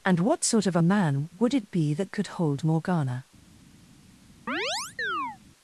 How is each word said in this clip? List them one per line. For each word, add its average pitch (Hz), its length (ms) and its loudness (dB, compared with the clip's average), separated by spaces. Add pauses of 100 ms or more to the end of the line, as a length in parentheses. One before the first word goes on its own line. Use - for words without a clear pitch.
And 185 160 4
what 254 240 2
sort 220 220 2
of 180 100 0
a 175 60 4
man 165 480 2 (100)
would 240 160 2
it 254 160 -2
be 151 220 0
that 190 200 -4
could - 260 -6
hold 147 260 0
Morgana? 156 600 0 (2500)